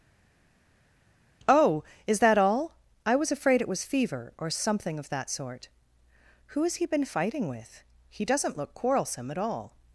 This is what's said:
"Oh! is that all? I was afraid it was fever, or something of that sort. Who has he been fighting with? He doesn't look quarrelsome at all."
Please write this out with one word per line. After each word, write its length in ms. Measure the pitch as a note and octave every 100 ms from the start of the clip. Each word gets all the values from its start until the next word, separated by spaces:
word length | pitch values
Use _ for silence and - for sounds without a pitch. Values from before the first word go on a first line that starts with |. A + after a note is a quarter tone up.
| _ _ _ _ _ _ _ _ _ _ _ _ _ _ -
"Oh! 340 | C#4+ C4+ D#3 - - -
is 140 | G#3+
that 180 | A3+ G#3+
all? 380 | F#3+ A#3 D#4+ _ _ _
I 120 | - C4
was 160 | D#4
afraid 280 | C#4+ C#4 B3+
it 80 | -
was 160 | F3+
fever, 500 | - C#4 A#3 C3 A#2+ -
or 120 | D#3+
something 500 | - A3+ G#3 F3+ D#3
of 100 | C#3
that 200 | C#3 B2
sort. 400 | - C3 B2+ - _ _ _ _ _ _ _ _
Who 160 | C#4+
has 120 | E4+
he 100 | -
been 200 | E4+ D4+
fighting 420 | - D#3+ F#3 D4+ E3
with? 340 | A#2+ A2+ - _ _ _
He 160 | -
doesn't 320 | G#3 C#4 D#4+ E3
look 180 | C#3+
quarrelsome 560 | - B3 C4 B3 - B2
at 60 | D#3
all." 360 | A3 D3 G2+ _ _